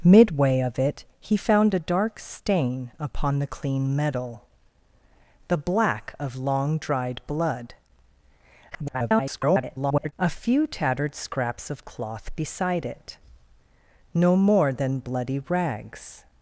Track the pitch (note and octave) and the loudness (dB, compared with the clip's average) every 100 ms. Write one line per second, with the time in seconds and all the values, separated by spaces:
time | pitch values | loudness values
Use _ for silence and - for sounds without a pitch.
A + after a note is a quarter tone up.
0 | F3 G3+ A3 C#3+ C#3 C3 B2+ B2+ C3+ - | 10 10 10 4 2 2 0 0 -2 -2
1 | - _ - G#3 - G#3 G#3+ F#3 D#3+ F3+ | -18 _ -4 -2 2 4 4 2 0 -2
2 | A3 - - - - F#3+ B2+ B2+ B2 - | -2 -6 -10 -6 0 0 0 -2 -8 -8
3 | D3 - D3 C#3+ C#3+ - C#3+ C3+ C3+ C#3 | -6 0 0 0 -4 -6 -4 -2 0 0
4 | D3+ B2+ B2 A2+ _ _ _ _ _ _ | 0 -2 -8 -12 _ _ _ _ _ _
5 | _ _ _ _ - E3+ F3 G3 G#3 G#2+ | _ _ _ _ -4 -2 0 0 0 -2
6 | - - C#3+ B2+ C3 C3+ C#3 D#3 - C3+ | -8 -8 -8 -4 -2 0 0 -2 -2 -2
7 | B2+ A#2+ - D3 E3 B2 A#2+ - _ _ | -2 -8 -8 -2 -2 -4 -10 -18 _ _
8 | _ _ _ _ _ - - - C#3+ C3 | _ _ _ _ _ -20 -20 -10 -6 -4
9 | A2+ - C3+ - C#3 D3 B2+ C3 C#3 C#3+ | 0 0 0 -2 2 2 0 -4 -2 -2
10 | D3+ - F3+ - - C4 D#4 - C#3+ C3+ | -4 -2 -4 -2 -2 0 0 -2 -2 0
11 | D3 - - - A#2+ - - C#3+ - - | -4 -6 -6 -4 -4 -4 -10 -10 -10 -10
12 | A2 A2+ - - D3+ - F#3 F3 A#2+ - | -8 -8 -8 -6 -6 -4 -2 -2 -4 -10
13 | - - - - _ - _ _ _ _ | -18 -20 -20 -20 _ -20 _ _ _ _
14 | _ E3+ F3 F#3 G3 G#3 C#3+ C3 C3+ C3+ | _ 2 4 4 4 4 2 0 -2 -2
15 | A#2+ B2+ B2 C#3 - F3+ E3+ G#2+ G#2+ - | -4 -4 -2 -6 -2 -2 -2 -4 -10 -16
16 | - - _ _ | -16 -18 _ _